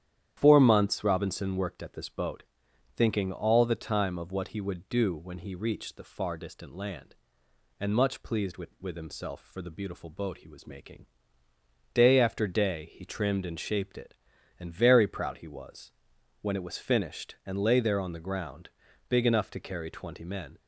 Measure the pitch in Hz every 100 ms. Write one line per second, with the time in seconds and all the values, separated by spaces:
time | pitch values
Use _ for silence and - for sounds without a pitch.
0 | _ _ _ _ 143 147 127 107 101 -
1 | 104 92 95 - 98 92 90 - 80 -
2 | - - 85 - - _ _ _ _ -
3 | 113 107 95 - 107 117 117 113 - 104
4 | 98 87 85 95 95 110 98 90 - 120
5 | 107 80 87 87 95 92 110 107 - -
6 | - - 92 82 80 - 76 78 101 78
7 | - - _ _ _ _ _ _ 104 110
8 | 123 - - 110 98 90 85 _ 92 85
9 | 78 - 82 71 _ 95 87 80 98 -
10 | 85 82 101 82 82 71 - 69 - -
11 | - _ _ _ _ _ _ _ _ -
12 | 123 131 113 - 104 98 101 82 85 -
13 | 90 - 104 101 90 85 - 104 95 -
14 | - _ _ _ _ _ 87 85 120 127
15 | 101 - 71 - 82 69 65 - - _
16 | _ _ _ _ 104 98 90 - - 120
17 | 82 - - - - 98 104 127 110 101
18 | 92 82 85 95 78 71 90 _ _ _
19 | _ 123 120 113 - 95 - 90 82 -
20 | 85 90 85 98 76 -